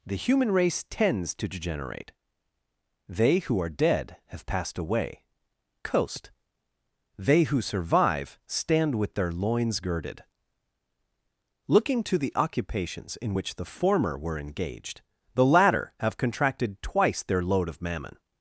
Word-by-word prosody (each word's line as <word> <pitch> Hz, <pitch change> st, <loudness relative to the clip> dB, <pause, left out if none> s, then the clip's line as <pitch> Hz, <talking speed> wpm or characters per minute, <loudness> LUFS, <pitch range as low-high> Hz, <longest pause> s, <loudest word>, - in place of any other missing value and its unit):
The 100 Hz, -, -4 dB
human 255 Hz, -, +2 dB
race 180 Hz, -3 st, +2 dB
tends 105 Hz, -, 0 dB
to -, -, -4 dB
degenerate: 80 Hz, -8 st, -7 dB, 1.0 s
They 115 Hz, +11 st, +3 dB
who 140 Hz, -, -1 dB
are 85 Hz, -, -3 dB
dead 75 Hz, -, 0 dB
have -, -, -14 dB
passed -, -, -4 dB
away; -, -, -3 dB, 0.6 s
coast -, -, -2 dB, 0.9 s
They 145 Hz, -, +5 dB
who 140 Hz, -4 st, 0 dB
survive 90 Hz, -6 st, +1 dB
stand 160 Hz, -4 st, +1 dB
with 105 Hz, -2 st, -2 dB
their 95 Hz, -4 st, -1 dB
loins 110 Hz, +4 st, 0 dB
girded: 90 Hz, -4 st, -5 dB, 1.4 s
Looking 235 Hz, +2 st, +4 dB
to 185 Hz, -, +1 dB
the 135 Hz, -6 st, -3 dB
occupations 95 Hz, -, -3 dB
in 110 Hz, -4 st, -5 dB
which 95 Hz, -1 st, -3 dB
the 90 Hz, -, -8 dB
former 180 Hz, -, +1 dB
were 80 Hz, 0 st, -5 dB
engaged, 75 Hz, 0 st, -8 dB, 0.3 s
The 130 Hz, -, +6 dB
latter 175 Hz, +7 st, +6 dB
have 110 Hz, 0 st, -1 dB
contracted 120 Hz, -4 st, -1 dB
twice -, -, +1 dB
their 90 Hz, -1 st, 0 dB
load 90 Hz, -1 st, +1 dB
of 75 Hz, -, -11 dB
mammon. 85 Hz, -5 st, -6 dB
105 Hz, 135 wpm, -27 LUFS, -, 1.4 s, The